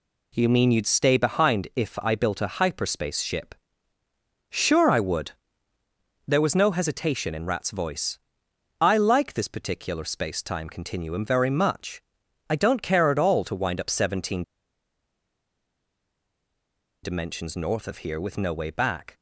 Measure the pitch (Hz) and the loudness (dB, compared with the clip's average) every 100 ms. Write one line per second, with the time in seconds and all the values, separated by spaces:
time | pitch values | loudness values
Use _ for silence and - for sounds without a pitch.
0 | _ _ _ - 117 123 123 113 107 - | _ _ _ 0 4 6 6 4 2 2
1 | 139 131 117 - 156 107 90 - 107 - | 4 4 2 2 2 2 -2 -4 -4 -4
2 | 110 110 113 98 101 - 185 - 95 - | -2 0 0 0 -6 0 -2 0 -6 -4
3 | 73 - - 80 - - _ _ _ _ | -6 -6 -6 -6 -8 -20 _ _ _ _
4 | _ _ _ _ _ - - 320 320 127 | _ _ _ _ _ -4 4 6 6 4
5 | 95 82 73 - _ _ _ _ _ _ | 2 -2 -4 -16 _ _ _ _ _ _
6 | _ _ - 143 151 180 208 175 160 - | _ _ 0 2 2 2 2 2 -2 -2
7 | 165 131 - 80 85 85 - 98 82 71 | -4 -2 -4 -4 -4 -4 -4 -4 -4 -4
8 | - - _ _ _ _ _ _ 170 220 | -8 -10 _ _ _ _ _ _ 2 4
9 | 208 254 - - - 90 - 90 - 82 | 4 2 2 -6 -6 -8 -6 -6 -6 -6
10 | 78 - 80 - - 82 80 - 85 92 | -6 -6 -6 -8 -6 -6 -6 -10 -8 -6
11 | 80 90 107 127 127 139 190 - - - | -4 -4 0 2 2 2 0 -2 -14 -16
12 | _ _ _ _ _ 156 214 262 - 185 | _ _ _ _ _ 2 2 2 2 4
13 | 156 139 175 147 90 92 92 90 - - | 4 4 4 2 0 -2 -2 -2 -4 0
14 | 98 95 - 92 87 _ _ _ _ _ | 0 0 -4 -4 -6 _ _ _ _ _
15 | _ _ _ _ _ _ _ _ _ _ | _ _ _ _ _ _ _ _ _ _
16 | _ _ _ _ _ _ _ _ _ _ | _ _ _ _ _ _ _ _ _ _
17 | - 87 82 - 82 87 80 110 - - | -6 -4 -4 -6 -8 -4 -2 -2 -4 -10
18 | 82 78 98 - 95 80 80 - 127 82 | -8 -6 -6 -4 -4 -2 -6 -2 -4 -4
19 | - _ | -12 _